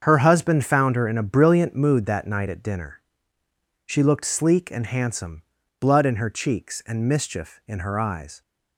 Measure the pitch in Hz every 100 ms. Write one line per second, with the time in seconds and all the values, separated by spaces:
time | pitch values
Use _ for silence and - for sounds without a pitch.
0 | - 151 160 170 165 156 - 139 135 120
1 | 113 113 104 131 156 175 170 - 147 131
2 | 104 104 101 101 98 87 104 95 76 -
3 | _ _ _ _ _ _ _ _ - -
4 | 143 143 - - 160 180 175 117 110 127
5 | 123 - 85 78 _ _ _ _ 131 143
6 | 143 107 113 - 151 107 - - - 113
7 | 120 147 - 90 82 _ - 101 95 101
8 | 110 85 71 - _ _ _